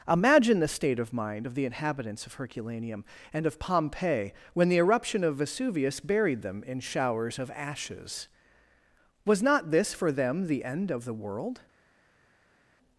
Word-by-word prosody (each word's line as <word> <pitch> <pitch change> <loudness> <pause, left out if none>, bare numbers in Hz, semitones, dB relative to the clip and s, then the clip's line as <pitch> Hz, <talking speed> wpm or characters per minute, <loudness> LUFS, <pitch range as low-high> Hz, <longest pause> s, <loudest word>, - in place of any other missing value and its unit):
Imagine 235 - +7
the 155 - +3
state 135 -5 0
of 120 0 -4
mind 105 0 -4
of 130 - -8
the 140 -2 0
inhabitants 125 -5 -5
of - - -15
Herculaneum 115 -4 -8 0.3
and 155 +1 -2
of 155 0 -1
Pompeii 165 - 0 0.2
when 175 0 +5
the 180 - +5
eruption 225 +3 +4
of 155 -4 +1
Vesuvius 145 - -1
buried 200 - +1
them 100 +1 -8
in 130 0 -6
showers 115 -2 -2
of 130 -2 -6
ashes! 145 -1 -8 1.0
Was 210 0 +5
not 275 - +4
this 165 +6 +4
for 170 -5 +1
them 145 +7 0
the 140 -5 -1
end 165 +10 -3
of 120 -6 -3
the 120 -2 -6
world 110 - -7
145 Hz, 155 wpm, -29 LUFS, 120-180 Hz, 1.0 s, Imagine